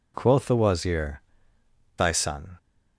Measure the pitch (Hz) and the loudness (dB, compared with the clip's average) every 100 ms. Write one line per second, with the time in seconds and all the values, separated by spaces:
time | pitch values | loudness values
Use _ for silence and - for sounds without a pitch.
0 | _ - 143 139 - 120 110 85 92 82 | _ -2 2 2 2 2 2 2 -2 -2
1 | 73 71 _ _ _ _ _ _ _ - | -4 -8 _ _ _ _ _ _ _ -2
2 | 87 78 - 73 85 90 _ _ _ | 0 0 -4 -8 -12 -18 _ _ _